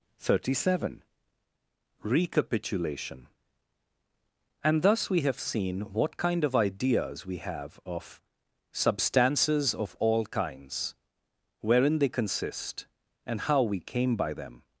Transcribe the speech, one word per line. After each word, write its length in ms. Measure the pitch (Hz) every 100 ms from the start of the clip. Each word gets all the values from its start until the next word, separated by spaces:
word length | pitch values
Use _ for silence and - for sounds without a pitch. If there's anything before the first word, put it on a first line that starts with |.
| _ _
Thirty 420 | - 101 - 135
seven, 440 | 185 180 101 57 _ _ _ _ _ _ _ _ _ _
Recapitulation. 1200 | 104 135 180 - 127 110 - 95 82 69 - 65 64 _ _ _ _ _ _ _ _ _ _ _ _ _
And 200 | 156 156
thus 260 | 180 226 -
we 120 | 180
have 180 | 139 123
seen 540 | - 113 95 92 104
what 240 | 101 147 -
kind 260 | 175 175
of 120 | 147
ideas 720 | 123 104 95 131 107 69 73
we 120 | 92 90
have 420 | 98 80 73 -
of 360 | 92 87 - - _ _ _ _ _
SUBSTANCES 1000 | - - 104 - 131 127 143 - 151 139
OF 220 | - 104 -
ALL 260 | 113 113
KINDS, 680 | 110 113 85 67 67 - - - _ _ _ _ _ _
wherein 400 | 107 120 139 156
they 100 | 139
consist, 760 | - 107 - 82 - - - - _ _ _
and 160 | - 113
how 220 | - 143
we 160 | 113 98
came 360 | - 123 127
by 180 | 110 78
them. 300 | 73 69 62 _ _